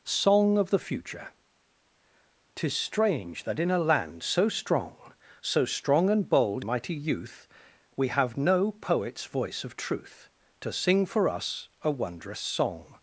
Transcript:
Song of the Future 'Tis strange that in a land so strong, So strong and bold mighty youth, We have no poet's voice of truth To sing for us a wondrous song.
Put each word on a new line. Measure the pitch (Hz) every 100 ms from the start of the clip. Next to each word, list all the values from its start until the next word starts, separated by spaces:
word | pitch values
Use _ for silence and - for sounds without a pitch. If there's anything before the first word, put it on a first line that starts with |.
Song | - - 202 202 208 208
of | 185
the | 196
Future | - - - - - _ _ _ _ _ _ _ _ _ _ _ _
'Tis | - 156
strange | - - - 220 143 87 82
that | - 110
in | 175
a | 180
land | 160 143 80 85
so | - - 214
strong, | - - 151 87 - - - - -
So | - 156
strong | 127 - - 147 190
and | 220 180
bold | 147 113 110
mighty | 110 120 -
youth, | 156 151 98 117 - - - - _ _ -
We | 131
have | - 127 117
no | 151 185 208
poet's | - - 147 104 - -
voice | 139 98 -
of | 127 -
truth | - 156 - - - _ _ _
To | 120
sing | - - 196 190
for | 220 180
us | 87 - - - _
a | 156
wondrous | 139 95 87 95 104
song. | - - 123 82 - -